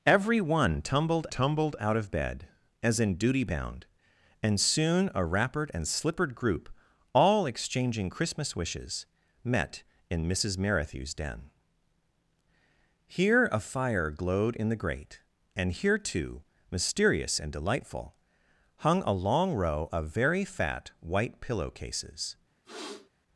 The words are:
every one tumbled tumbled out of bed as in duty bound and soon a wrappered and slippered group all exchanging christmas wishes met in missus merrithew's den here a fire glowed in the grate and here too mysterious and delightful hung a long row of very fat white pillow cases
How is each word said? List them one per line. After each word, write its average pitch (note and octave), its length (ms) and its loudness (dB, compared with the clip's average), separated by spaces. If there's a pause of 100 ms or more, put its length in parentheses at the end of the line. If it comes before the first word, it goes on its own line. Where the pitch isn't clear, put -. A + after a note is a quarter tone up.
every G#3+ 360 6
one C#3+ 400 4
tumbled D#3+ 460 0
tumbled D3+ 500 0
out G#2+ 180 0
of G#2+ 140 -2
bed C2 380 -4 (340)
as A2+ 180 2
in G2+ 160 4
duty B2+ 280 2
bound C2 420 -4 (560)
and G#2 180 2
soon E3+ 540 2
a F#2 100 0
wrappered A#2+ 520 0
and D#2+ 120 -4
slippered D#3 460 -2
group A#2 360 0 (440)
all F#3 320 6
exchanging A#2 640 -2
christmas - 460 -4
wishes - 500 -6 (380)
met A#2+ 400 -2 (260)
in E2 160 0
missus F#2+ 300 0
merrithew's D2+ 580 -2
den C2+ 380 -8 (1500)
here G#3+ 460 4
a G#2+ 80 0
fire A2 500 0
glowed F#2 460 0
in A2 140 0
the A2+ 60 0
grate D2 440 -6 (360)
and F#2 160 0
here G3+ 280 0
too C#2+ 420 -4 (300)
mysterious F#2+ 680 0
and D2+ 140 -6
delightful D2+ 640 -4 (640)
hung E3+ 260 2
a G#2+ 80 2
long B2 420 2
row D#2+ 380 0
of D#2+ 160 -2
very D3+ 360 0
fat C#2 460 -6 (100)
white G2 400 -2
pillow F2 300 -4
cases - 680 -10 (960)